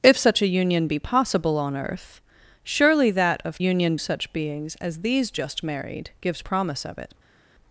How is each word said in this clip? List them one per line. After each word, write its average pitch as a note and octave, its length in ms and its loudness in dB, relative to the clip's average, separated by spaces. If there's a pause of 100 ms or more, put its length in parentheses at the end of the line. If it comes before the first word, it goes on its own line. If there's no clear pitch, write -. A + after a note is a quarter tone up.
If C4 140 10
such - 240 4
a G3+ 60 2
union F3+ 400 2
be D3+ 100 -2
possible E3 640 0
on C#3 160 -4
earth, - 460 -8 (420)
surely D4 480 4
that F3+ 340 0
of E3 160 -6
union F3+ 400 2
such - 340 -6
beings D3+ 500 -6
as E3 200 -8
these A#3+ 280 0
just - 340 -8
married D3 480 -8 (100)
gives F3 200 -4
promise F#3 460 -4
of - 140 -10
it. - 160 -14 (560)